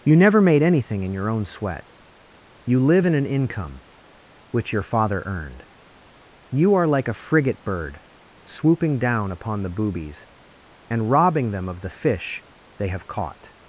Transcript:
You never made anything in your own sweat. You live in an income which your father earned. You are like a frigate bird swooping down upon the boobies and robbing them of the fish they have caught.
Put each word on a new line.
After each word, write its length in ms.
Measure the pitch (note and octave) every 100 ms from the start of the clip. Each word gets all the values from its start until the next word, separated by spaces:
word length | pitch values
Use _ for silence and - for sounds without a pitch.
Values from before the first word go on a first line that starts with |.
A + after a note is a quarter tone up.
You 120 | D3
never 260 | D#3+ G3+ G#3+
made 220 | F#3+ D3
anything 400 | E3 E3 - G#2
in 100 | F#2+
your 160 | F#2+ G#2
own 160 | A2
sweat. 480 | G2+ - G2+ D2+ - - - _ - - - -
You 140 | - B2+
live 260 | C3+ F3+
in 100 | F3
an 120 | D3+ C3
income 560 | C3+ C3 - D#2 C2 - - - - _ - -
which 220 | A#2+ -
your 100 | G#2+
father 400 | - A2+ G#2+ F#2+ -
earned. 400 | F#2 D2 B1+ - - - - - - - - -
You 240 | C3 F#3
are 140 | G3 E3
like 220 | C#3 A#2+
a 40 |
frigate 500 | A2 - D#3 C3 G#2+ -
bird 340 | F#2 D2+ C#2+ - - - - -
swooping 520 | - D#3 E3+ D#3+ C3+
down 320 | B2 A#2 G2
upon 320 | F#2 A2 G#2
the 80 | F#2
boobies 560 | F2+ G#2+ F2+ D2+ C#2+ - - - - - - -
and 200 | A#2 A2
robbing 420 | C#3 F3 D3+ A#2+
them 160 | G2 F#2
of 140 | F2+
the 80 | F#2
fish 560 | - D3+ F#2+ - - - - - -
they 100 | G2+
have 200 | F#2 -
caught. 460 | - E2 - - -